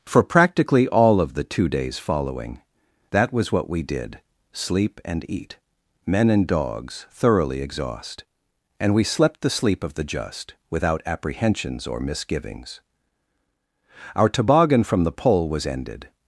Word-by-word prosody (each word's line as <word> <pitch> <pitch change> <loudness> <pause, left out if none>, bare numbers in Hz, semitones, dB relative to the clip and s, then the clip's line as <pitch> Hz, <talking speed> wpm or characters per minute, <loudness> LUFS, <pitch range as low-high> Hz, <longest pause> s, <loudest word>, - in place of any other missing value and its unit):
For - - +5
practically 165 -7 +4
all 115 -5 +6
of 75 -6 -3
the - - -4
two - - -1
days 65 -1 -4
following, 65 -4 -5 0.5
that - - +2
was - - -2
what - - 0
we 85 -1 -4
did: 70 - -8 0.3
sleep 100 +4 -2
and 85 -4 -6
eat; - - -9 0.5
men 110 +6 +3
and 100 -4 +3
dogs 65 -3 -4
thoroughly 65 0 +2
exhaust; 70 +2 -8 0.6
and 105 0 +2
we 110 -1 +4
slept 155 +8 +2
the 145 - 0
sleep 105 -7 0
of - - -7
the 80 - -5
just, 75 - -9 0.2
without 80 -1 -1
apprehensions 95 - -3
or - - -6
misgivings. 70 +3 -7 1.3
Our 110 +2 +4
toboggan 135 0 +5
from 90 -3 +1
the 85 - -2
Pole 85 -3 +2
was 75 -1 -4
ended. 65 -2 -9
85 Hz, 150 wpm, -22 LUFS, 70-115 Hz, 1.3 s, all